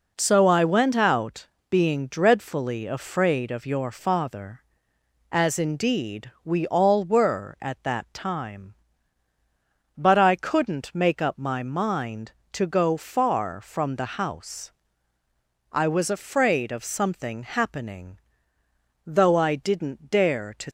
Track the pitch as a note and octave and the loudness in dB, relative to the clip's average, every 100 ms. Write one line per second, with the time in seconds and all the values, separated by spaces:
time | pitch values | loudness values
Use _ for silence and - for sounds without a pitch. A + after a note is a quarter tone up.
0 | _ - - G3+ F#3+ F3 E3 G3+ C4+ A#3+ | _ -6 4 6 8 6 4 4 2 4
1 | G3+ B2+ A2+ - - _ _ F#3 E3+ C#3+ | 4 2 -2 -10 -20 _ _ 2 2 0
2 | C3 - G3 A#3 - D#3 B2 A#2 G#2+ C3 | -6 2 4 4 0 -4 -4 -4 -6 -8
3 | - - F#3 C#3 A#2+ A#2+ C3+ C#3 B2+ - | -6 0 2 2 -2 -6 -4 -4 -4 -4
4 | - F3+ C#3+ G#2 G2 A#2+ _ _ _ _ | 0 0 0 -8 -12 -14 _ _ _ _
5 | _ _ _ E3+ E3 D#3+ D#3 D3+ A#3 A#3 | _ _ _ 0 0 0 -2 0 0 0
6 | A2+ G#2 B2 _ D#3+ F3 - E3+ G3 G#3 | -4 -10 -14 _ -4 -2 0 2 4 4
7 | F3 A3+ G#3 G2 G2+ - C3+ C3 C3+ A#2+ | 2 2 2 0 -8 -10 -10 -6 -4 -4
8 | - - F#3+ E3+ A2+ G2+ G2 - _ _ | -6 -10 -6 -6 -8 -12 -18 -20 _ _
9 | _ _ _ _ _ _ _ _ _ - | _ _ _ _ _ _ _ _ _ 0
10 | F3 G3 F#3+ F#3 - D#4 B3+ D3 - F3 | 4 6 6 4 0 0 0 -4 -6 0
11 | F3+ D#3+ D3 - C#3 B2+ B2+ D#3 G#3+ F3 | 0 2 -4 -4 -6 -4 -4 -4 -2 -2
12 | A#2 A2 A2 _ _ - F#3 F#3+ E3+ D#3+ | -6 -8 -14 _ _ -6 -2 0 0 -2
13 | - - B3+ C3+ G2+ F2+ - - D3 B2+ | -4 -2 0 0 -4 -8 -10 -4 -4 -4
14 | B2+ - F3 E2 - - - _ _ _ | -6 -6 -6 -6 -14 -16 -16 _ _ _
15 | _ _ _ _ _ _ _ - D#3 E3 | _ _ _ _ _ _ _ -2 0 0
16 | F3 G3+ - C4+ B3+ D3+ A#2+ A#2+ - - | -2 -4 -4 0 2 2 -2 -8 -8 -2
17 | G3 F3+ A#2+ A2+ B2 - A#3 D3 A#2 F#2+ | -2 -2 -8 -8 -6 -4 -2 -4 -10 -12
18 | F2+ F#2+ _ _ _ _ _ _ _ _ | -16 -20 _ _ _ _ _ _ _ _
19 | - D#3+ F#3 E3+ D#3+ D3 F#3+ G3 D3 C3 | -2 4 4 4 2 0 -2 -2 -4 -8
20 | D3 G#3 F3+ B2 G#2 G#2 - | -2 2 2 0 -6 -12 -14